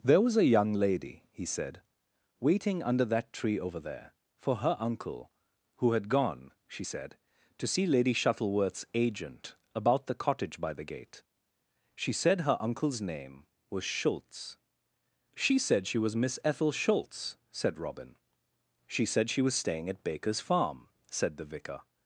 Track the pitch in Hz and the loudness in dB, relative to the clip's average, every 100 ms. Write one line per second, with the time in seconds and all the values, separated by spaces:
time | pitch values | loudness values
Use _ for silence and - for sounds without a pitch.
0 | 123 165 240 220 160 110 107 104 98 92 | 8 6 6 4 6 6 6 2 2 2
1 | 65 - _ - 87 - 71 - _ _ | -2 -14 _ -10 -6 -4 -6 -10 _ _
2 | _ _ _ _ 127 196 208 180 123 123 | _ _ _ _ 2 2 0 -2 0 2
3 | 120 113 - - 113 107 90 87 76 65 | 2 0 -2 -4 0 0 -2 -6 -8 -10
4 | - _ _ _ - 113 135 160 117 117 | -14 _ _ _ -2 0 0 0 -2 -2
5 | 87 62 - _ _ _ _ _ 123 113 | -6 -8 -12 _ _ _ _ _ 2 2
6 | 104 135 120 64 65 _ _ - 90 76 | 2 2 2 -4 -14 _ _ -10 -8 -8
7 | 67 - _ _ _ - 123 - 190 131 | -10 -16 _ _ _ -8 -2 0 4 4
8 | 127 120 131 113 104 101 95 - - 117 | 4 2 0 0 0 2 0 -2 -6 0
9 | 120 107 78 62 - - _ 110 110 131 | 0 -2 -10 -12 -18 -18 _ 0 2 2
10 | - 123 - 131 85 - 80 73 76 - | 0 -2 -2 0 -4 -4 -6 -6 -10 -12
11 | - - _ _ _ _ _ _ _ - | -12 -20 _ _ _ _ _ _ _ -6
12 | - 113 165 190 143 127 113 120 151 120 | -4 0 2 2 2 0 0 -2 -2 -2
13 | 98 76 67 67 _ _ _ 95 - - | -4 -6 -10 -18 _ _ _ -6 -4 -2
14 | 156 85 _ - - - _ _ _ _ | -2 -2 _ -16 -16 -18 _ _ _ _
15 | _ _ _ - - 262 - 104 92 117 | _ _ _ -4 2 2 4 0 2 0
16 | 110 113 127 - 151 143 156 - - 202 | 0 0 -2 0 -2 0 -2 2 2 0
17 | - - - - _ - 110 78 78 67 | -2 -10 -12 -12 _ -4 -4 -2 -8 -8
18 | 64 _ _ _ _ _ _ _ _ - | -16 _ _ _ _ _ _ _ _ -2
19 | 113 - 113 - 131 - - 80 87 98 | 0 2 0 2 0 0 -2 -4 -6 -6
20 | 87 78 107 107 - 180 95 67 58 _ | -6 -4 -4 -4 0 2 2 -4 -18 _
21 | _ - 90 76 76 76 - 69 _ _ | _ -4 -4 -4 -12 -12 -10 -12 _ _